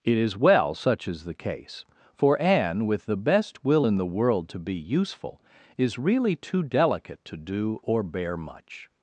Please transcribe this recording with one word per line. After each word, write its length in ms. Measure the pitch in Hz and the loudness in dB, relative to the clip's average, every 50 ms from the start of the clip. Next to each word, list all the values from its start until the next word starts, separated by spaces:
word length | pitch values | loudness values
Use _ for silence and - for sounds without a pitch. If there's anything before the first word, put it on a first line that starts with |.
| _ | _
It 140 | 117 117 | 2 2
is 180 | 113 113 110 98 | 2 2 0 0
well 380 | - 127 180 196 135 80 73 80 | 4 4 6 6 6 4 0 -4
such 340 | - - 131 113 - - | -2 0 0 0 0 -2
is 180 | 101 87 78 78 | -6 -6 -6 -8
the 100 | 87 80 | -10 -10
case; 500 | - - 104 - - - - - - - _ _ _ _ _ _ | -8 -6 -8 -8 -8 -10 -16 -18 -20 -20 _ _ _ _ _ _
for 260 | - 143 139 147 - | 2 2 2 4 4
Anne, 460 | 156 180 196 156 104 87 85 101 113 | 2 2 4 4 2 0 0 0 0
with 180 | 107 107 101 _ | 0 0 -2 _
the 120 | - 107 | -4 -4
best 460 | 98 104 143 175 208 208 - - - - | -2 2 2 2 2 0 -2 -12 -4 0
will 240 | 131 151 156 139 | 2 4 4 4
in 120 | 113 101 | 2 2
the 100 | 95 92 | 2 0
world 400 | 90 87 104 117 123 110 92 82 - | -2 0 0 2 2 2 0 -2 -6
to 100 | - 95 | -10 -10
be 160 | 82 95 95 | -6 -6 -6
useful, 680 | 87 76 85 123 180 196 - - - - - - _ _ _ _ - - _ _ | -6 -4 -2 -2 -2 -2 -2 -6 -12 -12 -12 -12 _ _ _ _ -20 -20 _ _
is 220 | - 131 120 - - | -2 -2 -2 -2 -2
really 380 | 131 175 233 262 247 220 170 | 0 0 2 2 2 0 -2
too 260 | - - - - 185 | -2 -4 -2 -2 -2
delicate 600 | 165 123 - 127 165 156 104 82 _ - 71 _ _ | -2 0 2 2 2 2 2 -2 _ -12 -16 _ _
to 120 | - - | -14 -14
do 440 | 80 78 87 98 101 107 107 110 - | -12 -8 -6 -4 -2 -2 -2 -4 -4
or 220 | _ - 113 113 101 | _ -2 0 0 0
bear 320 | 87 78 92 90 85 87 | -2 -4 -4 -4 -4 -4
much. 520 | 85 80 76 - - _ _ - - - _ _ _ | -6 -8 -10 -14 -18 _ _ -20 -20 -20 _ _ _